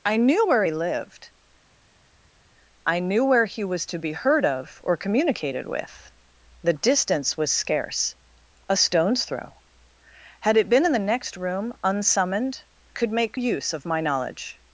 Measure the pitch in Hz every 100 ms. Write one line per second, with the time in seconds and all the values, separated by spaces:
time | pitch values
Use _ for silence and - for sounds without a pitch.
0 | 208 220 240 359 427 240 180 156 175 127
1 | - - - _ _ _ _ _ _ _
2 | _ _ _ _ _ _ _ _ 160 175
3 | 180 208 269 254 214 - 196 180 - 170
4 | 156 156 262 302 170 131 - - - 170
5 | 196 220 339 214 143 127 - - - -
6 | - _ _ _ _ - 170 151 233 277
7 | - 160 - - 151 - - 151 - -
8 | - - _ _ _ _ - 196 - 170
9 | 170 247 - 131 - - _ _ _ _
10 | _ - - - 214 220 196 240 339 247
11 | 196 247 - 180 180 185 226 - 190 202
12 | 202 208 185 196 262 262 _ _ _ -
13 | 233 226 226 254 247 156 - 156 170 160
14 | 156 135 123 - - - _